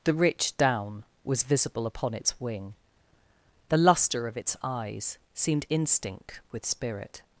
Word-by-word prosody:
The 165 Hz, -, +3 dB
rich 170 Hz, +1 st, +2 dB
down 110 Hz, -7 st, +1 dB, 0.2 s
was 130 Hz, -4 st, +1 dB
visible 125 Hz, -4 st, 0 dB
upon 115 Hz, +2 st, -4 dB
its 110 Hz, -, 0 dB
wing; 105 Hz, -5 st, -8 dB, 1.0 s
the 155 Hz, -, +4 dB
lustre 165 Hz, -8 st, +5 dB
of 115 Hz, -, -10 dB
its -, -, -2 dB
eyes 115 Hz, -5 st, -5 dB, 0.2 s
seemed 150 Hz, -3 st, 0 dB
instinct 150 Hz, -11 st, 0 dB
with -, -, -9 dB
spirit. 110 Hz, -5 st, -5 dB
120 Hz, 140 wpm, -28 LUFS, 110-150 Hz, 1.0 s, lustre